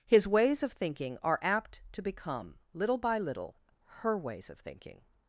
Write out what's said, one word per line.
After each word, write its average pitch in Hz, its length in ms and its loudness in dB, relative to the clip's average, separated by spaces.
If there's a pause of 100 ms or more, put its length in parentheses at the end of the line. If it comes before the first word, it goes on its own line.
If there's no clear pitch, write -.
His 214 220 8
ways 226 360 4
of 269 100 -4
thinking 143 500 -4
are 160 180 2
apt 202 400 -2 (100)
to 208 100 -10
become, 131 580 -8 (140)
little 214 240 0
by 226 220 -2
little, 120 360 -6 (460)
her 220 160 0
ways 117 320 -8
of 73 100 -16
thinking. - 420 -16 (260)